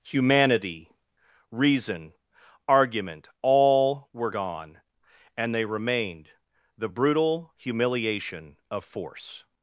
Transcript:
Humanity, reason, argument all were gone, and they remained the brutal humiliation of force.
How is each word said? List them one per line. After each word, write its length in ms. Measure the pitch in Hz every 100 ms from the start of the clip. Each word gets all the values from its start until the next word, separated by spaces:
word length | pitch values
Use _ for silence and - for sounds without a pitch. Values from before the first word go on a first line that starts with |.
Humanity, 840 | - 139 131 139 139 113 95 82 82 _ _ _ _ _ _
reason, 600 | 113 143 135 110 87 80 _ _ _ _ _ -
argument 600 | 135 131 110 95 78 - _
all 680 | 131 139 139 135 135 139 _
were 180 | 117 117
gone, 520 | 104 92 80 78 78 _ _ _ _ _ -
and 160 | 117
they 120 | 113 107
remained 640 | 107 117 123 104 82 76 _ _ _ _ _
the 100 | 110
brutal 680 | 90 143 151 160 165 165 _
humiliation 1000 | 131 113 123 123 110 104 - 85 78 71 _
of 120 | 104
force. 600 | - 110 80 - - - _ _